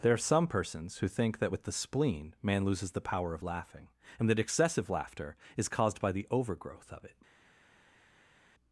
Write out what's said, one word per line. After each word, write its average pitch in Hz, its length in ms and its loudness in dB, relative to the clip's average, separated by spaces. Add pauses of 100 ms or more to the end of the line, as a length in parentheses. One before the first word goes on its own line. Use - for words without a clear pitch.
There 120 120 6
are - 160 0
some 160 180 4
persons 87 500 -4
who 104 100 0
think 113 300 0
that 92 160 0
with 92 140 -4
the - 80 -4
spleen 90 680 -2
man 98 240 2
loses 98 280 0
the - 80 -4
power 90 340 -2
of 80 100 -10
laughing, 85 460 -8 (320)
and 117 80 4
that 110 120 6
excessive 160 500 2
laughter 76 480 -6 (180)
is 113 140 -2
caused 110 320 2
by 98 100 2
the 98 180 -4
overgrowth 113 640 -4
of - 140 -16
it. - 100 -20 (1600)